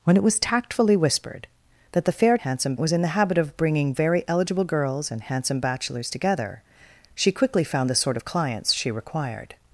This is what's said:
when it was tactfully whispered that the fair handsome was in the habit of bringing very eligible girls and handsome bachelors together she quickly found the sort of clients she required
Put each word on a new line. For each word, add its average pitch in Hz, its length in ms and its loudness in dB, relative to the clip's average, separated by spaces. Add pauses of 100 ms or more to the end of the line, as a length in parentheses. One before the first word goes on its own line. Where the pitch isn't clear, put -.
when 175 140 6
it 196 60 4
was 214 160 2
tactfully 233 580 2
whispered - 500 0 (440)
that 175 140 0
the 175 120 0
fair 233 180 6
handsome 135 420 -2
was 160 140 0
in 170 80 2
the 170 160 -2
habit 196 200 2
of 156 200 0
bringing 151 360 2
very 165 360 2
eligible 180 340 0
girls 147 480 -2
and 113 100 -8
handsome 131 380 -4
bachelors 127 500 -6
together 127 540 -4 (500)
she - 200 2
quickly 202 320 2
found 131 240 0
the 127 60 0
sort 127 220 0
of 117 100 -6
clients 143 500 -2
she - 160 -2
required 110 640 -8 (180)